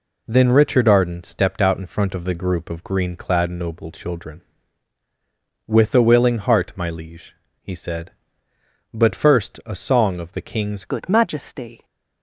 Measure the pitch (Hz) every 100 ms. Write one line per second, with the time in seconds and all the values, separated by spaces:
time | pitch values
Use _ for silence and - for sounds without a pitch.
0 | _ _ - 120 127 127 147 139 113 101
1 | 90 87 - - 95 - 98 - 98 -
2 | 98 90 87 85 90 87 - 82 - 98
3 | 90 87 - 87 87 87 87 82 82 -
4 | 92 85 80 76 _ _ _ _ _ _
5 | _ _ _ _ _ _ - 110 107 127
6 | 117 120 123 117 113 110 85 - 85 82
7 | 80 82 - _ _ _ - 90 - 82
8 | 85 _ _ _ _ _ _ _ _ 110
9 | 110 - 151 127 - - - 101 - 127
10 | 104 90 82 - - 110 104 104 - 123
11 | - 220 233 143 - - 117 117 _ _
12 | _ _